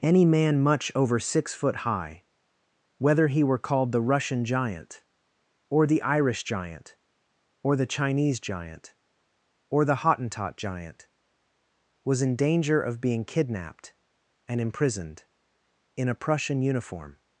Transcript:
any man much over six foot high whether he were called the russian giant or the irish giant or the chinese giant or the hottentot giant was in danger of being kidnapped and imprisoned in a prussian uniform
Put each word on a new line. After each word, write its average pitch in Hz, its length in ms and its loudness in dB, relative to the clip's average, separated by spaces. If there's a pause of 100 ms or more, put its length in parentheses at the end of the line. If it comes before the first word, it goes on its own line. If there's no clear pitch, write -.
any 175 240 6
man 156 360 4
much 147 340 2
over 123 240 2
six - 340 -2
foot 131 240 -2
high 87 460 -6 (760)
whether 151 300 4
he 147 160 2
were 131 160 2
called 131 320 0
the 120 100 2
russian 127 440 0
giant 117 580 -6 (680)
or 151 160 4
the 151 160 2
irish 135 420 0
giant 87 520 -8 (680)
or 143 140 2
the 131 100 0
chinese 139 540 0
giant 85 560 -10 (760)
or 147 160 2
the 139 120 2
hottentot 117 600 -2
giant 90 500 -10 (960)
was 131 200 0
in 127 120 0
danger 151 460 2
of 120 180 -6
being 120 240 0
kidnapped 110 680 -6 (540)
and 120 120 -4
imprisoned 110 680 -4 (680)
in 127 140 -2
a 120 60 -2
prussian 143 480 -2
uniform 92 540 -4 (220)